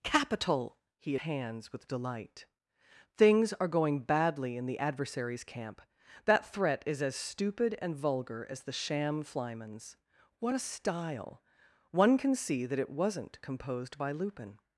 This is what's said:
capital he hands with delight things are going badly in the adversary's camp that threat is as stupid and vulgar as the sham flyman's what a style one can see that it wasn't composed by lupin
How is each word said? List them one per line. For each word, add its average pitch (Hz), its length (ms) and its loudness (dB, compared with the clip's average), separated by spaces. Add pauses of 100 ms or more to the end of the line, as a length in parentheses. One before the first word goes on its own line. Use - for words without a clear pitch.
capital 185 720 0 (200)
he 139 200 -4
hands 127 560 -6
with - 140 -12
delight 123 580 -8 (720)
things 214 360 8
are 185 140 -2
going 156 340 2
badly 143 560 2
in 123 100 -4
the 127 120 -4
adversary's 131 640 -4
camp 110 380 -12 (440)
that 214 200 6
threat 170 400 2
is 143 160 -2
as 135 140 0
stupid 208 680 -2
and 170 140 -2
vulgar 131 540 -2
as 131 140 -10
the 135 100 -8
sham 151 500 -2
flyman's 113 760 -8 (420)
what 247 160 0
a 262 60 0
style 165 840 -4 (480)
one 214 280 6
can 269 160 2
see 131 320 -2
that 131 120 0
it 135 120 0
wasn't 170 500 -4
composed 127 560 -6
by 139 160 -4
lupin 143 460 -6 (200)